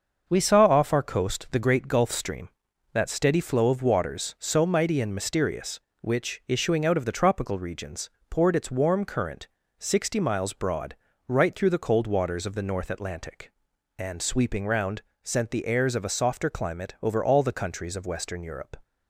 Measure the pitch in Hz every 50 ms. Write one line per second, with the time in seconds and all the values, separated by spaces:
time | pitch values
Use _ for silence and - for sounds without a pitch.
0 | _ _ _ _ _ _ 175 190 - - 208 208 220 190 139 143 147 - 160 143
1 | - - - 101 90 98 - - - - - 120 110 127 127 131 - 135 - 120
2 | 120 - - - - - - - - - _ _ _ _ _ _ _ _ _ 117
3 | 107 - - - - 143 147 175 - - - 117 113 123 135 127 127 123 107 92
4 | 85 76 69 - - - - _ - - - 160 160 180 180 160 165 165 165 139
5 | 113 104 98 95 - - - 160 147 101 60 57 - - - - _ _ _ _
6 | - 113 117 120 - - - - _ - 127 123 - - 170 156 156 160 175 165
7 | 123 110 - - - 185 196 - 139 - 101 92 90 87 82 - - 73 73 -
8 | - - _ _ _ _ - - 170 185 175 151 - - 127 127 143 165 185 196
9 | 202 - - - 98 80 69 - - _ _ _ _ _ _ _ - - - 208
10 | - - - 220 185 123 104 95 95 98 - _ 101 92 85 78 67 78 - _
11 | _ _ _ _ _ - 123 135 160 180 - - 202 190 170 170 - - 113 113
12 | 117 110 101 95 90 87 87 87 87 101 104 107 98 95 95 92 90 - 95 -
13 | 101 95 87 82 - - - _ - _ _ _ _ _ _ _ _ _ _ -
14 | 95 95 87 85 - - - 127 123 113 - 101 98 104 113 113 101 95 104 107
15 | _ _ _ _ _ - - 131 117 - - 117 - - 117 123 131 131 120 113
16 | 92 98 - - 123 123 123 - - 151 - - 113 85 82 85 92 - - _
17 | - 110 104 110 - - 135 143 135 131 - - 117 87 - - 87 87 90 98
18 | 92 92 85 80 - - 90 87 85 82 76 65 65 _ - - _ _ _ _
19 | _